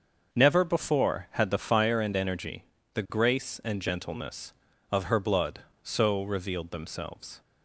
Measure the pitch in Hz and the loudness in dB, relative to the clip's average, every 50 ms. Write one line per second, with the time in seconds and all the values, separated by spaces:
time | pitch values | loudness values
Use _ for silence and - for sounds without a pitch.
0 | _ _ _ _ _ _ _ 120 127 143 143 180 180 165 175 160 - - 151 139 | _ _ _ _ _ _ _ 6 6 8 8 4 2 2 0 -2 0 0 0 2
1 | 120 95 - - 95 _ - - 110 95 101 95 - - 117 110 110 113 117 113 | 2 0 0 -4 -8 _ 0 0 2 2 2 -2 2 2 4 4 4 4 2 0
2 | 107 104 98 95 95 95 92 87 - - - 92 - _ _ _ _ _ _ 110 | 0 0 0 0 0 0 -2 -4 -6 -8 -10 -10 -16 _ _ _ _ _ _ -6
3 | 98 - - 110 113 120 127 135 - - - - - 117 104 101 90 95 90 87 | -6 -4 0 2 2 2 2 0 -4 -8 -10 -6 -4 -4 -4 -2 -2 -4 -4 -4
4 | - - 82 - - 64 - - - - _ _ _ _ _ _ _ _ 104 98 | -6 -8 -8 -8 -8 -10 -10 -12 -14 -16 _ _ _ _ _ _ _ _ -2 -2
5 | 90 - 120 107 95 107 101 90 82 76 - - - _ _ _ _ - - - | 2 2 0 2 2 2 2 2 0 -2 -6 -12 -20 _ _ _ _ -8 0 2
6 | 110 107 101 98 98 101 101 95 90 98 90 87 82 85 - 82 78 - - - | 2 2 2 0 -2 -2 -4 -4 -4 -4 -6 -6 -6 -8 -8 -10 -10 -10 -8 -8
7 | 85 78 - - - - - - _ _ _ _ | -10 -10 -12 -14 -16 -18 -18 -18 _ _ _ _